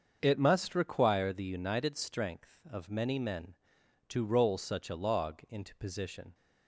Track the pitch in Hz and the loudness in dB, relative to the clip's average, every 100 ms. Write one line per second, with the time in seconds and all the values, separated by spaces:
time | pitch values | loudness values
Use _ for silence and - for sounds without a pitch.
0 | _ _ 139 143 143 180 - 175 165 - | _ _ 2 4 6 4 2 -2 -2 4
1 | 117 101 95 95 95 90 92 110 151 143 | 6 6 2 -2 -4 -2 -2 0 -2 -4
2 | - - 101 82 - _ - 101 87 104 | -8 -4 -4 -4 -16 _ -12 -10 -4 -2
3 | 120 135 113 90 85 - _ _ _ _ | -2 -2 -4 -6 -8 -20 _ _ _ _
4 | _ 127 107 120 117 95 - 95 - 85 | _ -4 2 4 4 2 -4 -6 -4 -4
5 | 104 107 80 80 - 107 98 - 101 98 | 0 0 -2 -8 -12 -12 -12 -10 -10 -8
6 | 92 - 92 _ _ _ | -8 -10 -16 _ _ _